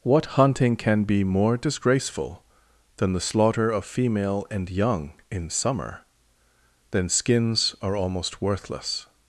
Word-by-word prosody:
What 150 Hz, +5 st, +4 dB
hunting 130 Hz, -3 st, +5 dB
can 105 Hz, -1 st, +2 dB
be 100 Hz, -1 st, +1 dB
more 100 Hz, +5 st, +2 dB
disgraceful 130 Hz, -1 st, -1 dB, 0.5 s
than 95 Hz, -1 st, 0 dB
the 90 Hz, -, -2 dB
slaughter 110 Hz, +4 st, +2 dB
of -, -, -2 dB
female 100 Hz, -5 st, -1 dB
and 95 Hz, -3 st, -5 dB
young 90 Hz, -5 st, -2 dB
in 85 Hz, -7 st, -7 dB
summer, -, -, -3 dB, 0.9 s
then 90 Hz, -2 st, -1 dB
skins 115 Hz, 0 st, +3 dB
are 100 Hz, 0 st, -2 dB
almost 90 Hz, -2 st, -4 dB
worthless. 100 Hz, 0 st, -4 dB
105 Hz, 130 wpm, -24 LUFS, 95-120 Hz, 0.9 s, hunting